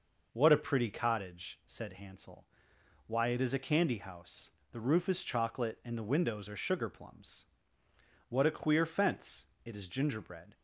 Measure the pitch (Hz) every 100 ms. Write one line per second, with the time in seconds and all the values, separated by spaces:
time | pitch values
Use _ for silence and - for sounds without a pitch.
0 | _ _ _ 117 151 147 - 135 117 -
1 | 120 113 95 87 - - - - 107 104
2 | 98 95 - 92 _ _ _ _ _ _
3 | - 113 120 123 127 131 - 151 165 107
4 | 98 87 - - - _ _ 120 117 165
5 | 180 180 - 120 117 - 117 110 120 117
6 | 104 147 147 107 101 104 - 185 - -
7 | 87 85 - - - _ _ _ _ _
8 | _ _ _ 123 143 - 156 156 160 -
9 | 196 98 - - - _ - 104 90 131
10 | 147 110 87 85 90 -